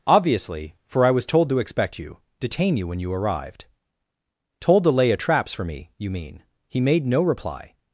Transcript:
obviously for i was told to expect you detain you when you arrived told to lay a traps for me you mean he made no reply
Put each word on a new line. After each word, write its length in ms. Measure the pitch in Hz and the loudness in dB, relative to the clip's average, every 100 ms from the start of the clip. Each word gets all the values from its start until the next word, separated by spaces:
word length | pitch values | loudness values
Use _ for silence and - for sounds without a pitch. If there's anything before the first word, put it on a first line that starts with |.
| - | 4
obviously 680 | 185 175 107 - 80 78 _ | 4 4 -2 -2 -8 -10 _
for 200 | _ 131 | _ 2
i 60 | 127 | 4
was 140 | 127 | 4
told 240 | - 160 156 | 2 0 2
to 100 | 131 | 0
expect 400 | 113 - 98 - | -2 -2 -4 -6
you 200 | - - _ _ | -14 -16 _ _
detain 380 | 123 - 190 135 | -8 -2 0 0
you 100 | 87 | -2
when 120 | 90 | -6
you 140 | 90 | -4
arrived 520 | 92 104 80 69 - - _ _ _ _ _ _ _ _ _ | -4 -2 -4 -8 -18 -20 _ _ _ _ _ _ _ _ _
told 240 | - 196 | 4 4
to 80 | 170 | 6
lay 200 | 131 127 | 4 4
a 60 | 101 | 2
traps 360 | - 151 - | 0 0 0
for 120 | - | -6
me 280 | 87 71 - _ | -6 -6 -14 _
you 120 | 101 | -6
mean 340 | 95 76 85 _ _ _ | -6 -8 -16 _ _ _
he 120 | 131 | -2
made 260 | 131 165 131 | 2 2 2
no 160 | 127 | 0
reply 540 | 175 131 85 67 - _ _ | 0 -2 -6 -10 -16 _ _